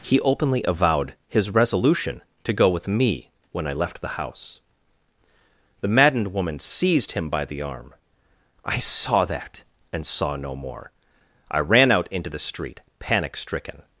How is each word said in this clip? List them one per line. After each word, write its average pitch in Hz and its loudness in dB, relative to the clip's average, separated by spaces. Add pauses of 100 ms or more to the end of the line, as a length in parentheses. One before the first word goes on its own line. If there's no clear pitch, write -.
He - 2
openly 135 0
avowed 82 0 (160)
his 104 2
resolution 113 2 (220)
to 113 -2
go 101 4
with 87 -2
me 101 0 (200)
when 82 -4
I 71 -4
left - -4
the - -6
house. - -10 (1200)
The 101 -2
maddened 117 4
woman 85 -2
seized - 0
him 82 -2
by 73 -2
the 71 -8
arm 64 -10 (720)
I - -4
saw - 2
that, - -10 (280)
and 80 -6
saw 71 -2
no 69 -8
more. 65 -12 (580)
I 76 0
ran 113 6
out 92 2
into 85 -6
the 76 -8
street, - -8 (180)
panic 90 -2
stricken. - -8 (180)